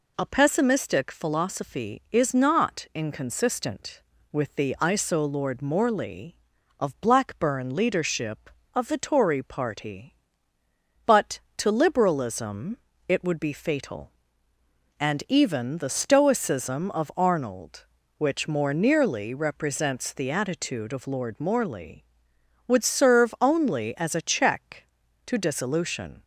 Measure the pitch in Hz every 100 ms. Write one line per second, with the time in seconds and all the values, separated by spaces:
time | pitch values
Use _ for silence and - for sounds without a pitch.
0 | _ - 185 - 294 - 254 269 - 143
1 | - - 160 156 180 - 214 139 107 110
2 | _ 226 254 254 277 320 196 - - 170
3 | 156 139 127 - 240 - 131 98 - -
4 | _ _ _ 147 143 - 139 - 160 208
5 | - 165 147 143 139 123 139 165 240 202
6 | 104 90 165 _ _ _ _ _ 139 -
7 | 214 262 247 - 156 135 127 143 233 190
8 | 151 - 113 110 - _ _ - 247 302
9 | - 294 196 139 - - 123 101 107 95
10 | 127 _ _ _ _ _ _ _ _ _
11 | - 214 - - _ - 208 214 339 277
12 | 202 143 120 - 110 101 151 240 _ _
13 | - 180 180 165 156 139 - 143 - -
14 | - _ _ _ _ _ _ _ _ _
15 | 147 143 - 277 269 143 120 165 135 -
16 | - 277 285 247 - 139 - 131 196 165
17 | 151 - 185 170 117 92 80 - _ _
18 | _ _ 147 - - 147 143 147 226 311
19 | 247 113 107 131 156 - 151 - 147 127
20 | - - 131 165 196 170 - 123 107 135
21 | - 135 120 104 156 233 208 104 78 -
22 | _ _ _ _ _ _ - 247 - -
23 | 262 240 233 - 254 330 277 135 110 -
24 | 165 165 - - 233 117 _ - _ _
25 | _ _ - 247 175 - 127 156 170 -
26 | 82 62